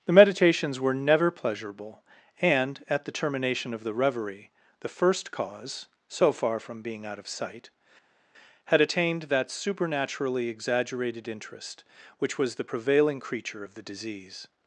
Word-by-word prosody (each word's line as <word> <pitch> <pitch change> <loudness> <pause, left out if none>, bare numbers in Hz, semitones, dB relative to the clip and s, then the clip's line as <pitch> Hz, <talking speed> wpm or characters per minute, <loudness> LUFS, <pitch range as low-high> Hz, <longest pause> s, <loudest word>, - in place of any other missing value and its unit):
The 175 - +1
meditations 175 -8 +8
were 130 0 +1
never 155 +5 +5
pleasurable; 105 - -7 0.4
and, 140 -5 +3
at 145 0 -1
the - - -7
termination 130 -4 -2
of 115 -1 -8
the 110 -2 -4
reverie, 110 -6 -2 0.3
the - - -7
first 185 +1 +1
cause, - - -8 0.2
so - - +4
far 115 -1 -2
from 115 0 -13
being 110 -1 -9
out 105 -1 -9
of 100 - -17
sight, - - -8 1.0
had 160 - +5
attained 165 +1 +2
that 135 -4 0
supernaturally 140 -9 -2
exaggerated 120 +1 -3
interest 110 -2 -11 0.4
which - - -2
was - - 0
the - - -8
prevailing 140 +3 +2
creature 110 -4 -7
of 100 -1 -13
the 110 - -15
disease. 100 -2 -11
130 Hz, 145 wpm, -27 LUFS, 110-150 Hz, 1.0 s, meditations